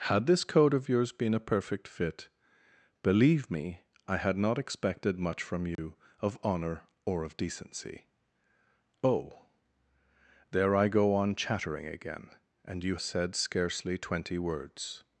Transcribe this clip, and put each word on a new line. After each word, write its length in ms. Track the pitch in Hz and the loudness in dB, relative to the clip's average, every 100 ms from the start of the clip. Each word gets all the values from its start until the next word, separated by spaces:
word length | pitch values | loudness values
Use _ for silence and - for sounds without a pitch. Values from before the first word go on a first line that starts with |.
Had 200 | - 101 | 2 2
this 180 | 131 180 | 4 2
coat 300 | - 160 151 | 4 6 6
of 160 | 139 135 | 4 2
yours 220 | 123 120 | 2 0
been 240 | - 113 | 0 0
a 40 | 110 | 0
perfect 480 | - 104 - 101 - | 2 -2 0 -8 -8
fit, 400 | - 82 - - _ _ _ _ _ _ _ | -4 -4 -4 -20 _ _ _ _ _ _ _
believe 480 | 95 101 135 165 - | 4 6 6 4 0
me 320 | 82 82 87 _ _ - | -6 -6 -10 _ _ -4
I 100 | 92 | -2
had 180 | 98 | 0
not 220 | 95 104 127 | 0 0 0
expected 640 | 135 - 101 - 104 92 | -4 -4 -4 0 -2 0
much 240 | 87 80 | -2 -4
from 240 | - 87 87 | -6 -4 -4
you 260 | 85 80 - _ _ | -4 -8 -12 _ _
of 200 | 104 110 | -4 -2
honour 380 | 107 90 82 82 _ _ | -2 -2 -2 -6 _ _
or 180 | - 87 | -4 -4
of 140 | 80 - | -6 -6
decency. 720 | 87 - - - - - _ _ _ _ _ _ _ _ _ _ | -6 -6 -14 -14 -14 -16 _ _ _ _ _ _ _ _ _ _
Oh! 420 | 131 101 - - _ _ _ _ _ _ _ _ _ _ _ | 2 2 -2 -18 _ _ _ _ _ _ _ _ _ _ _
there 260 | 92 98 | 2 4
I 120 | 98 104 | 6 6
go 260 | 104 104 | 6 4
on 220 | 101 101 | 4 0
chattering 520 | 98 - 107 85 76 78 | -2 -2 -2 -2 -6 -8
again, 440 | 78 - 76 - - _ _ | -10 -12 -12 -16 -20 _ _
and 180 | - 92 | -10 -4
you 140 | 92 92 | -2 -2
said 360 | - 90 87 - | -2 -2 -2 -4
scarcely 600 | - 92 87 - 92 90 | -4 -2 -2 -2 -6 -6
twenty 420 | - 87 - 87 | -4 -4 -2 -4
words." 680 | 87 76 69 - - - _ _ | -4 -4 -8 -14 -14 -14 _ _